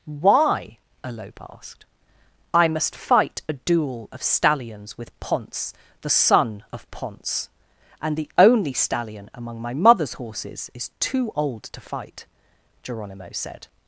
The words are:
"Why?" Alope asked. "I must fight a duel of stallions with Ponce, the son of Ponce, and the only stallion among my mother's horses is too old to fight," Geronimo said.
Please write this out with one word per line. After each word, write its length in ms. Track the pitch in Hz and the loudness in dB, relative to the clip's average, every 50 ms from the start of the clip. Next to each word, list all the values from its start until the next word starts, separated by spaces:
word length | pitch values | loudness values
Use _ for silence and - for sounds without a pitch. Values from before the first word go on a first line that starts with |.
| _ | _
"Why?" 720 | 151 151 143 156 196 226 277 311 285 170 101 90 - 117 _ _ _ _ _ - | -10 -8 4 6 6 6 8 6 4 2 0 -4 -10 -18 _ _ _ _ _ -8
Alope 380 | 127 117 110 98 104 - - - - | -8 -8 -8 -10 -12 -12 -14 -16 -16
asked. 340 | - 113 - - - _ - _ _ _ _ _ _ _ _ _ _ _ _ _ - | -16 -16 -18 -18 -18 _ -20 _ _ _ _ _ _ _ _ _ _ _ _ _ 2
"I 140 | 170 170 | 4 4
must 280 | 160 160 156 - - - | 4 2 0 -2 -4 -6
fight 460 | - - - 254 220 165 - _ - - | -10 0 4 4 4 4 2 _ -10 -6
a 60 | - 151 | -6 -6
duel 560 | 135 _ - 175 170 151 135 127 117 113 - | -4 _ 2 2 2 2 -2 -4 -8 -10 -12
of 120 | - 131 - | -10 -6 -4
stallions 720 | - - - - 156 151 139 123 117 107 104 104 104 - | -2 0 4 4 4 2 2 -2 -10 -10 -12 -12 -14 -10
with 220 | - 120 - _ _ | -10 -12 -12 _ _
Ponce, 540 | - - 165 131 113 - - - - - - _ _ _ _ _ | -4 -2 -2 -2 -2 -8 -10 -10 -10 -10 -12 _ _ _ _ _
the 80 | - 147 | -4 -2
son 540 | - - - - 214 175 139 113 107 101 - _ | 0 2 4 4 4 4 4 2 -4 -8 -10 _
of 180 | - - - _ | -12 -12 -12 _
Ponce, 580 | - - 139 113 101 - - - - - - _ _ _ _ _ _ _ _ _ - _ | -10 -8 -8 -8 -10 -10 -10 -8 -8 -8 -8 _ _ _ _ _ _ _ _ _ -14 _
and 140 | - 156 151 | -2 -2 -2
the 140 | 156 156 - _ | -2 -4 -2 _
only 360 | - 190 220 247 226 185 147 127 | 8 8 8 8 6 2 0 -2
stallion 560 | - - - - 120 117 110 107 104 101 - - | -2 -2 -2 -2 -4 -4 -6 -10 -12 -12 -12 -10
among 280 | 123 120 117 117 113 | -10 -8 -8 -8 -6
my 120 | 113 117 123 | -6 -4 -2
mother's 400 | 143 185 226 233 196 156 127 - | 4 6 6 6 6 2 -6 -6
horses 560 | - 123 113 107 - - 104 104 - - - _ | -8 -10 -8 -8 -8 -10 -10 -10 -12 -14 -14 _
is 180 | - - - _ _ | -12 -12 -12 _ _
too 320 | - - - 262 254 220 - | -4 -2 0 -2 -2 0 -2
old 280 | 151 151 143 120 110 - | -2 -2 -2 -2 -6 -10
to 180 | - - - | -14 -16 -16
fight," 440 | - - - 131 110 - _ - - _ _ _ _ _ _ _ _ _ _ _ _ | -10 -8 -8 -8 -8 -10 _ -20 -20 _ _ _ _ _ _ _ _ _ _ _ _
Geronimo 460 | - 120 113 107 98 95 98 92 90 | -8 -6 -6 -6 -8 -10 -12 -14 -10
said. 360 | - - - 71 - - - _ _ _ _ | -10 -10 -8 -10 -10 -14 -16 _ _ _ _